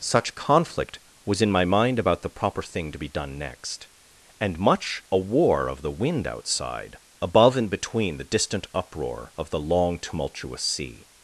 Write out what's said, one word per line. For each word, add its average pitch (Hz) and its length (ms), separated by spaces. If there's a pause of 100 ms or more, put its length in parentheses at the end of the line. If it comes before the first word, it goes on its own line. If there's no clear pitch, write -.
Such - 300
conflict - 640 (260)
was 101 180
in 104 80
my 92 120
mind 110 360
about 90 240
the 87 60
proper - 340
thing 80 280
to 71 60
be 73 100
done 71 300
next, - 500 (520)
and 98 180
much 120 540
a 95 60
war 95 500
of 69 160
the 76 80
wind 113 340
outside, 58 720 (240)
above 110 340
and 117 140
between 98 480
the 67 60
distant - 500
uproar 60 640
of 78 140
the - 80
long 85 400
tumultuous 69 640
sea. 60 480 (140)